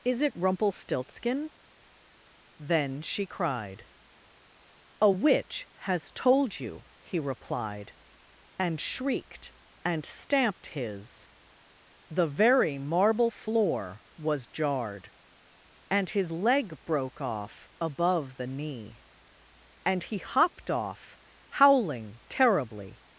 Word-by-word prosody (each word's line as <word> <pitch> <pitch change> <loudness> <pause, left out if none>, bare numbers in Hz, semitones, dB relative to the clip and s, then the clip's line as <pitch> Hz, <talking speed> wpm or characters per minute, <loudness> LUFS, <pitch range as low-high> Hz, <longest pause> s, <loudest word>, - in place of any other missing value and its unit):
"Is 250 +2 +1
it 295 - +2
Rumpelstiltskin?" 200 - -1 1.1
then 150 -2 -1
she 200 +4 0
cried. 125 - -4 1.1
"A 210 -1 +7
witch 300 - +2 0.2
has 180 -3 -2
told 255 -5 +3
you," - - -9 0.2
he 175 - -3
replied, 110 -7 -6 0.6
And 170 -4 -1
shrieked 260 - +2 0.3
and 165 -3 -1
stamped 260 -8 +1
his 110 -8 -8 0.8
the 170 +1 +1
very 185 - +4
marble 205 - +3
floor 195 - -1
was 150 -6 -2
jarred; 125 - -3 0.8
And 200 -2 +3
his 190 -5 -1
leg 210 - +1
broke 145 -3 -2
off 110 -6 -6
above 165 -4 0
the 125 -1 -5
knee, 130 -5 -8 0.8
And 185 -2 +1
he 210 -3 -5
hopped 320 - +1
off, - - -4 0.4
howling 150 - +5
terribly. 125 - +1
165 Hz, 100 wpm, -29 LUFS, 130-215 Hz, 1.1 s, A